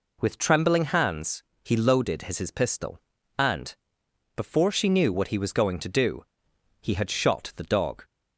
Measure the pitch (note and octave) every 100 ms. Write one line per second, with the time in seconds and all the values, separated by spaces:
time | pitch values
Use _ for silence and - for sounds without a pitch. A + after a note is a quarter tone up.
0 | _ _ A2 - - D#3 D#3+ E3+ D#3 F3
1 | A#2+ D#2 D#2 - _ _ - A#2 A#2 C3
2 | A#2 D#2+ - F2+ F#2 - B2 - - F2
3 | _ _ _ - C3+ E2+ B1+ - _ _
4 | _ _ _ - - D#3 F#3 - G3 F#3
5 | C#3+ F2+ F#2+ G#2 G2 - G2+ F2+ G#2 C3
6 | A#2 B1 _ _ _ _ _ _ - F2
7 | G#2 - C3 G2+ - - E2+ G#2 D#2 -
8 | - _ _